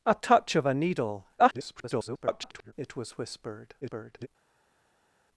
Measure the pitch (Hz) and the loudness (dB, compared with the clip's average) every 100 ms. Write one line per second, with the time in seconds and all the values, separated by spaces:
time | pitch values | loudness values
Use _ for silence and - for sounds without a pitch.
0 | - 208 - 233 - 165 139 135 170 175 | 2 2 6 6 6 0 2 0 0 0
1 | 113 104 - - 247 - - - 120 123 | -4 -6 -14 4 4 4 -12 -12 -4 -4
2 | 107 123 - - - - - - 131 139 | -4 -4 -4 -4 -12 -14 -16 -12 -10 -8
3 | 113 - 120 - 120 107 117 - 127 113 | -8 -8 -10 -8 -10 -12 -16 -14 -10 -10
4 | 117 - 131 _ _ _ _ _ _ _ | -12 -14 -16 _ _ _ _ _ _ _
5 | _ _ _ | _ _ _